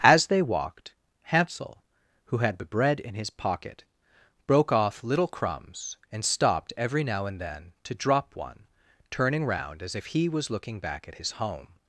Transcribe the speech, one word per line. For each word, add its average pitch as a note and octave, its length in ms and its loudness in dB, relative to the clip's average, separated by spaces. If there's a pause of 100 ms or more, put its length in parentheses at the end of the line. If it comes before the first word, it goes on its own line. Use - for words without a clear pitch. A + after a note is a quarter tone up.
As D#3+ 240 8
they F#3+ 140 4
walked, F2+ 520 -4 (300)
Hansel, - 600 -2 (420)
who - 120 -2
had A2 200 0
the - 80 -10
bread C3+ 340 2
in - 140 -12
his G#2 160 -6
pocket, - 540 -6 (640)
broke C#3+ 240 4
off G#2+ 320 2
little D3 240 0
crumbs, - 720 -8 (140)
and G#2+ 120 -6
stopped - 540 2
every C3 260 -2
now G2+ 220 -2
and G2 160 -8
then D#2+ 320 -10 (100)
to - 100 -8
drop - 420 0
one, C2 300 -12 (460)
turning C#3+ 340 0
round D#2 380 -4
as F#2 100 -8
if G#2 140 -6
he E3 220 2
was D#3 200 -2
looking A2 300 -4
back D2 280 -8
at E2 80 -16
his - 180 -8
home. G2 380 -6 (180)